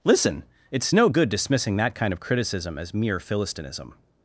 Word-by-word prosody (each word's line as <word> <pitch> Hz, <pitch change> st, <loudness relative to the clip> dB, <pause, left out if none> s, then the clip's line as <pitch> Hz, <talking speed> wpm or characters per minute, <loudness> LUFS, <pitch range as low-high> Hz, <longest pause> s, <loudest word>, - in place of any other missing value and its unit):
Listen! -, -, +3 dB, 0.3 s
It's 135 Hz, +5 st, +1 dB
no 230 Hz, +3 st, +7 dB
good 165 Hz, -, +3 dB
dismissing 105 Hz, 0 st, 0 dB
that 110 Hz, -, +1 dB
kind 110 Hz, -4 st, -1 dB
of 90 Hz, -, -8 dB
criticism 95 Hz, -, -3 dB
as 85 Hz, +2 st, -10 dB
mere 105 Hz, -2 st, -1 dB
philistinism. 90 Hz, -7 st, -6 dB
105 Hz, 170 wpm, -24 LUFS, 90-125 Hz, 0.3 s, no